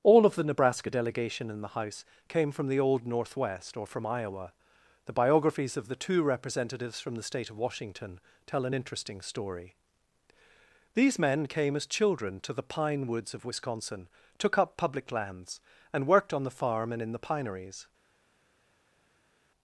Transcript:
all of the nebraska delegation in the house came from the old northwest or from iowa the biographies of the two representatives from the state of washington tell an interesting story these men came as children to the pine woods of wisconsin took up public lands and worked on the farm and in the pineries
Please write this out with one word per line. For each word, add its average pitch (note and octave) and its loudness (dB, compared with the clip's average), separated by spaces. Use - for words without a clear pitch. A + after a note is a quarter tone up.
all G#3+ 12
of G3 6
the E3 0
nebraska C3+ 4
delegation A#2 -2
in G#2+ -8
the G#2 -10
house G#2+ -6
came D3+ 2
from C#3 -2
the C3+ 2
old C3+ 2
northwest A#2 -4
or G#2+ -6
from A2 -8
iowa G2+ -4
the - -10
biographies C#3+ 4
of A2+ -6
the C3 -4
two F3+ 2
representatives B2 -4
from B2 -6
the A2 -8
state A#2+ -6
of G#2+ -14
washington G#2+ -8
tell C3+ -2
an B2+ 0
interesting B2 -6
story F#2 -8
these C4 4
men D3 2
came C#3+ 0
as - -4
children A2+ 0
to C3 -8
the A2+ -4
pine D3 -2
woods A2+ -4
of A2 -12
wisconsin A2 -8
took - 0
up F#3 2
public C#3 -4
lands G2 -6
and C3+ -2
worked F#3+ 6
on C#3 -2
the C3 -2
farm A#2 -2
and A#2 -4
in A2+ -4
the A#2 -6
pineries G2 -6